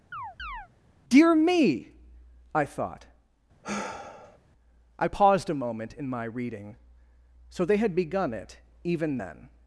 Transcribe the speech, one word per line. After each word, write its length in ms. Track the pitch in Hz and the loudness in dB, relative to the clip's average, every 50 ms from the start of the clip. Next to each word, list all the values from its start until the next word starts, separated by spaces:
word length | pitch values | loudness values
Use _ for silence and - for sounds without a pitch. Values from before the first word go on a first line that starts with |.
| _ _ 1077 1077 1047 831 698 - 1077 1077 1047 932 762 698 _ _ _ _ _ _ _ - | _ _ -14 -12 -12 -12 -14 -14 -12 -12 -12 -12 -14 -16 _ _ _ _ _ _ _ 6
"Dear 260 | 233 277 330 330 339 | 8 8 8 8 6
me," 580 | 311 311 339 359 349 285 185 131 95 - - - - - - - - - - - - - _ - | 4 4 4 4 4 4 4 2 0 -6 -14 -20 -20 -20 -20 -20 -20 -20 -20 -20 -20 -20 _ -2
I 120 | 156 147 | -2 -2
thought, 420 | 143 - - 113 90 78 - - - _ _ _ _ _ _ _ _ _ _ _ - 208 208 - - - - - - - - - - - - _ _ _ _ _ _ _ _ _ _ _ - | -2 -4 -8 -8 -8 -8 -14 -20 -20 _ _ _ _ _ _ _ _ _ _ _ -8 -6 -6 -6 -8 -10 -14 -16 -18 -18 -20 -20 -20 -20 -20 _ _ _ _ _ _ _ _ _ _ _ -4
I 80 | 160 | -4
paused 420 | 170 - - 202 196 196 180 - - | -4 2 4 6 6 6 4 2 -2
a 60 | 160 | -4
moment 400 | 139 123 120 113 110 110 113 - | -4 -4 -6 -6 -8 -10 -12 -10
in 140 | - 147 131 | -8 -6 -6
my 160 | 127 120 113 | -6 -6 -6
reading, 520 | 113 110 123 123 120 113 101 104 104 110 - - - - - - _ _ _ _ _ _ - - - | -6 -6 -6 -6 -6 -8 -10 -12 -16 -16 -18 -20 -20 -20 -20 -20 _ _ _ _ _ _ -20 -20 -14
"so 140 | - - 180 | -4 -4 2
they 120 | 160 208 | 2 2
had 180 | 202 233 220 160 | 2 2 0 0
begun 400 | 175 185 151 190 196 185 139 113 | -2 -2 -2 -2 -2 -2 -2 -4
it 240 | 101 90 - - - _ _ _ - | -8 -10 -14 -20 -20 _ _ _ -10
even 360 | - 170 175 147 165 156 139 | -4 -4 -2 -2 -2 -2 -2
then." 340 | 120 95 85 73 60 60 - _ _ _ | -4 -6 -8 -12 -18 -20 -20 _ _ _